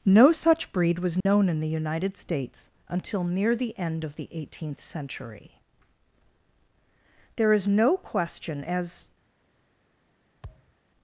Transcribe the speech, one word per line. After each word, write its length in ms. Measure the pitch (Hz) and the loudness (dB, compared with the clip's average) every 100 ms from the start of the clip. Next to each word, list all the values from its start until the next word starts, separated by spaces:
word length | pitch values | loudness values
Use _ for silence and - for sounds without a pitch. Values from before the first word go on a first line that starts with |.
No 280 | - 196 277 | 6 8 8
such 400 | 311 330 320 - | 6 2 2 0
breed 260 | 185 170 170 | 0 0 0
was 180 | 180 170 | 0 0
known 300 | 196 202 190 | 2 2 2
in 120 | 156 | 0
the 80 | 156 | -2
United 500 | 160 156 160 190 - | -2 -4 -4 -4 -6
States 540 | - 151 127 - - _ _ | -6 -4 -4 -12 -20 _ _
until 340 | 185 - 196 | -6 -4 -4
near 320 | 175 185 214 | -2 0 0
the 220 | 233 247 - | 0 -4 -4
end 260 | 170 160 | -4 -4
of 120 | 151 | -6
the 120 | - 139 | -10 -10
eighteenth 500 | 165 156 - 156 143 | -10 -10 -10 -10 -10
century. 720 | - 160 139 - 117 107 - _ _ _ _ _ _ _ _ _ _ _ _ _ _ _ _ _ _ - | -10 -10 -10 -10 -12 -14 -20 _ _ _ _ _ _ _ _ _ _ _ _ _ _ _ _ _ _ 0
There 160 | 220 | 4
is 160 | 214 190 | 4 4
no 300 | 202 233 381 | 4 4 2
question 640 | - 202 170 - - 143 | -2 -4 -4 -6 -8 -8
as 460 | - 180 175 - - _ _ _ _ _ _ _ _ _ _ _ _ _ - - _ _ _ _ | -4 -4 -4 -10 -14 _ _ _ _ _ _ _ _ _ _ _ _ _ -20 -20 _ _ _ _